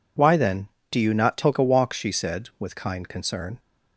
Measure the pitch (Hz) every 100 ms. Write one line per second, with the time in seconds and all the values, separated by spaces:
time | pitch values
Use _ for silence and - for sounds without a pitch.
0 | _ - 147 170 107 95 98 _ _ 123
1 | 110 107 113 - 151 135 131 127 123 -
2 | 107 - 90 87 82 _ 98 - 101 92
3 | 90 92 - 92 87 120 _ _ _